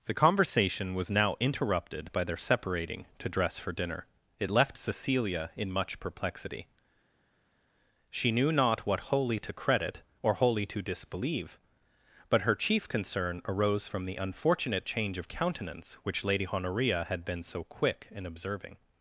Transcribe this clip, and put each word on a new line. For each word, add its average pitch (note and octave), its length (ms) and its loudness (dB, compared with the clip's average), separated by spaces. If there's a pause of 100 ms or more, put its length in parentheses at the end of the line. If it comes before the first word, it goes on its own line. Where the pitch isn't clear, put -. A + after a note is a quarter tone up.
The - 100 0
conversation A#2 800 4
was F#2 160 0
now G#2 280 4
interrupted G2+ 760 0
by F#2 100 2
their E2+ 140 -2
separating F2 680 0 (140)
to - 100 -6
dress F2+ 300 0
for - 160 -6
dinner. E2+ 320 -4 (320)
It F#2+ 120 -2
left A#2 280 4
Cecilia G#2 800 -2
in G2+ 120 -4
much F#2+ 300 -2
perplexity; - 680 -6 (1400)
she - 220 0
knew C3 200 2
not B2+ 320 2
what - 280 0
wholly B2+ 260 2
to - 160 -8
credit, - 480 0 (220)
or G#2+ 100 4
wholly A2+ 320 2
to - 160 -6
disbelieve; F#2+ 760 -6 (680)
but A2 140 4
her A2 140 4
chief - 320 0
concern F2+ 600 -2
arose G#2 400 2
from F#2 200 -4
the F#2+ 100 -4
unfortunate G2 680 0
change G2+ 320 -2
of E2+ 100 -6
countenance - 760 -4
which - 200 -2
Lady G2 220 2
Honoria F#2 640 0
had F2 160 -4
been F2 180 -4
so - 200 -6
quick - 460 -2
in F#2+ 160 -8
observing. E2+ 520 -8 (220)